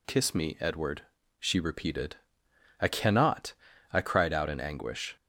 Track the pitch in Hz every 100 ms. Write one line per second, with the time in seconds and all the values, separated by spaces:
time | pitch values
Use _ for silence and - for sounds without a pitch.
0 | - 135 - 85 80 - 82 80 76 71
1 | - _ _ _ - 92 80 - 80 69
2 | 71 - _ _ _ _ _ _ 101 -
3 | 110 104 151 - - - - - _ 92
4 | - 98 85 78 76 71 69 71 57 -
5 | - -